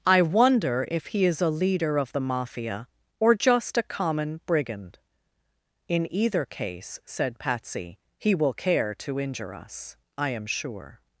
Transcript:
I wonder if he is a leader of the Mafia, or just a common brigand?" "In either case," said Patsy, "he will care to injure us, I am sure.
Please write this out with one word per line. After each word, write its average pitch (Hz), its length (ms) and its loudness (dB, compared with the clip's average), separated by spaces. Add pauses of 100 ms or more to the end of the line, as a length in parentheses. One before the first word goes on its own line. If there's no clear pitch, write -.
I 185 160 6
wonder 175 680 4
if 165 180 -4
he 196 180 2
is 170 160 2
a 170 80 4
leader 160 480 0
of 139 140 0
the 139 100 -2
Mafia, 123 680 -4 (320)
or 226 160 6
just 240 420 2
a 240 60 2
common 156 640 -2
brigand?" 113 520 -2 (920)
"In 170 240 0
either 202 340 0
case," 92 600 -8
said 127 320 -4
Patsy, 110 640 -6 (180)
"he 214 160 2
will 151 200 2
care 123 420 0
to 135 240 -6
injure 123 340 -6
us, - 440 -16 (200)
I 143 120 -2
am 110 160 -4
sure. 104 560 -8 (180)